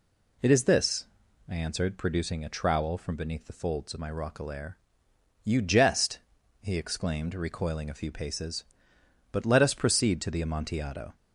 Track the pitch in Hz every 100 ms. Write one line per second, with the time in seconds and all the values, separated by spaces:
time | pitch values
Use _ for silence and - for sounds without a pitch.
0 | _ _ _ _ 123 135 127 170 - -
1 | - _ _ _ - 85 80 78 92 92
2 | 90 82 82 82 78 - 92 78 78 87
3 | - 80 78 80 - - 87 76 - -
4 | 78 80 78 - 76 71 76 - _ _
5 | _ _ _ _ 104 127 92 104 131 -
6 | - - _ _ _ _ 101 90 - -
7 | 90 76 82 92 82 - 87 78 73 73
8 | 78 - 76 - 80 - - _ _ _
9 | _ _ _ 101 113 127 135 - 127 -
10 | 117 85 - 82 80 78 78 80 73 69
11 | - - _